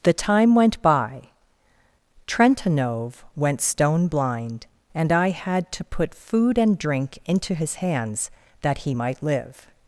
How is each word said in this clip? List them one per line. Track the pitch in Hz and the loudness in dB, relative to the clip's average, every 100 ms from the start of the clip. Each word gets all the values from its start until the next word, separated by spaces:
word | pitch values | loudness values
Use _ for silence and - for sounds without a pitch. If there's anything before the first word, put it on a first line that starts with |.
The | 175 | 2
time | 165 - 208 233 | 0 2 4 6
went | 233 226 - | 6 4 4
by; | 165 143 113 131 - _ _ _ _ _ _ _ _ _ - | 2 2 0 -10 -20 _ _ _ _ _ _ _ _ _ -8
Trentanove | - 233 262 190 147 123 117 120 - - | 2 4 4 0 0 0 -4 -8 -12 -16
went | - 143 143 | -2 -2 0
stone | - - 147 160 175 | -4 2 2 2 0
blind, | 151 131 117 117 113 - _ _ | 0 -2 -2 -6 -10 -14 _ _
and | 156 160 | -4 0
I | 170 190 | 2 2
had | 175 - 185 170 | -2 -4 -4 -4
to | - | -12
put | - - 160 | -8 -4 -4
food | - - 226 240 240 | -6 -4 0 2 2
and | 220 196 | 2 2
drink | 156 135 135 - | -2 -4 -4 -10
into | - 180 - | -4 -4 -2
his | 165 156 | -4 -4
hands | - 185 143 110 107 - - _ _ | -4 -4 -2 -4 -6 -10 -12 _ _
that | 147 139 | -4 -2
he | 147 | -4
might | 123 120 131 | -4 -4 -4
live. | 151 139 120 - - _ | -2 -4 -4 -18 -20 _